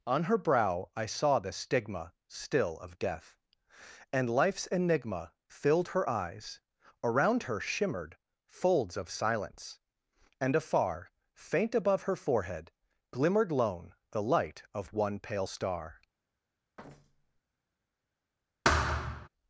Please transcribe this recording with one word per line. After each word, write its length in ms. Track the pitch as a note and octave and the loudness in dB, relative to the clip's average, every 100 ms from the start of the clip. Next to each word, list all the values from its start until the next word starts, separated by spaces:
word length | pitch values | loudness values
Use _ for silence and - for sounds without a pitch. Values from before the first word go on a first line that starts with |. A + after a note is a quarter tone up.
| - | 2
On 160 | C#3 | 0
her 140 | E3+ A3 | 2 2
brow 520 | E3+ B2+ G#2 F2+ G2 | 4 4 4 2 -4
I 100 | - | -6
saw 320 | A2 - D3 B2+ | -6 0 2 2
the 140 | F#2 | 0
stigma 640 | - - C3 G#2+ F#2 E2+ _ _ | -8 0 0 0 -8 -8 _ _
Still 520 | - - D3 F#2+ D#2+ | -14 -2 0 0 -4
of 180 | F2+ F2 | -12 -4
death; 400 | G2+ E2 - _ _ _ _ - - - - | -4 -4 -10 _ _ _ _ -20 -20 -20 -4
and 200 | C3+ B2 | -2 2
life's 340 | A#2+ F3 F#3 | 2 2 0
enigma 680 | - F3+ F3+ D#3 A#2+ F2+ E2 _ _ | -4 0 2 0 0 -6 -8 _ _
Filled 420 | - C#3+ E3 F3 | 0 4 4 2
her 200 | F#3 F#3+ | 0 0
eyes: 540 | A2+ F2 G#2 - - _ _ - _ | -2 -4 -8 -14 -18 _ _ -20 _
around 380 | A#2+ A#2 F3 A#3+ | 0 4 4 2
her 180 | - G#2 | -2 -4
shimmered 560 | - - G3 G2+ D#2+ - _ _ _ | -4 -2 -2 -2 -8 -16 _ _ _
Folds 500 | - F#3 F3 G2 G2+ | -2 2 2 2 -6
of 140 | F#2 | -8
silence; 680 | - A2 A2+ F2+ - - - _ _ _ _ _ _ | -2 0 0 -4 -10 -18 -18 _ _ _ _ _ _
and 160 | C3 | 0
afar, 540 | D3 - D#3+ G2+ E2 F#2 _ _ | 0 2 0 0 -2 -10 _ _
Faint 400 | _ - D3+ A3+ | _ -2 0 2
above 300 | A#3 F#3 F#3+ | 2 2 2
her 120 | - | 0
forehead, 560 | F3+ - A#2 F2 E2+ D#2+ _ _ _ _ | -2 2 0 0 -8 -12 _ _ _ _
glimmered 400 | A#2+ D#3 G#3 G#3 | 0 4 4 2
Lone 440 | C#3 A2+ F2 F2 _ _ | 2 0 -2 -12 _ _
the 100 | A2 | -4
light 440 | G#2 D#3 E2+ - - | 2 2 0 -8 -10
of 220 | G#2+ F#2+ | -10 -4
one 260 | G#2 G#2 G2+ | 0 0 -2
pale 280 | - G#2 | -6 -4
star. 560 | F#2+ - G2 F2 D#2 - _ _ _ _ _ _ _ - - - _ _ _ _ _ _ _ _ _ _ _ _ _ _ _ _ - D#2 - - - - - _ | -4 -4 -4 -4 -8 -16 _ _ _ _ _ _ _ -20 -20 -20 _ _ _ _ _ _ _ _ _ _ _ _ _ _ _ _ 0 2 0 -4 -6 -10 -14 _